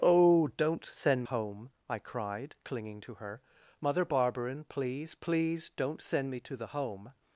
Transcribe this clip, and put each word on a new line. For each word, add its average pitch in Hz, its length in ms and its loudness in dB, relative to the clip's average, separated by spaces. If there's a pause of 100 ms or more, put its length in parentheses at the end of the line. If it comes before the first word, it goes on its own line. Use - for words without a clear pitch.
"Oh, 175 440 8 (100)
don't 160 260 -2
send 131 420 2
Home," 110 460 -4 (180)
I 113 100 -2
cried, 110 560 -6 (100)
clinging 107 360 -6
to 110 140 -12
her, 107 260 -10 (400)
"Mother 147 240 2
Barberin, 127 640 0
please, 135 460 -4
please, 165 640 -2
don't 143 260 -4
send 139 280 0
me 127 100 -6
to 131 160 -10
the 110 120 -8
Home." 120 440 -6 (240)